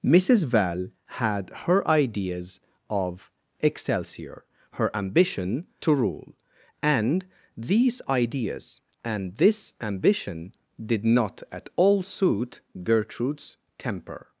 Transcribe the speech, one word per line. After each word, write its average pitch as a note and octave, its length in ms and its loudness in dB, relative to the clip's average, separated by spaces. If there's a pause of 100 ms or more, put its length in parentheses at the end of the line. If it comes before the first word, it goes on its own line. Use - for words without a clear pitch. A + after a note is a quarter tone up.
Missus F#3 400 6
Val F#2 440 0 (340)
had G2+ 300 0 (160)
her F#3 200 2
ideas G2+ 720 0 (300)
of F#2 400 -4 (300)
'Excelsior,' F2 880 -4 (260)
her G#2+ 260 0
ambition G#2 720 0 (140)
to D#3 120 2
rule, A2+ 420 -2 (460)
and D3 440 2 (320)
these A3 500 2
ideas A#2+ 720 -2 (240)
and G2+ 320 -4
this - 460 2
ambition G2+ 720 -2 (260)
did A2 260 -2
not A2+ 480 2
at - 260 -12
all G3 260 4
suit B2 580 -2 (220)
Gertrude's A2+ 760 -2 (220)
temper. F#2 500 -8 (120)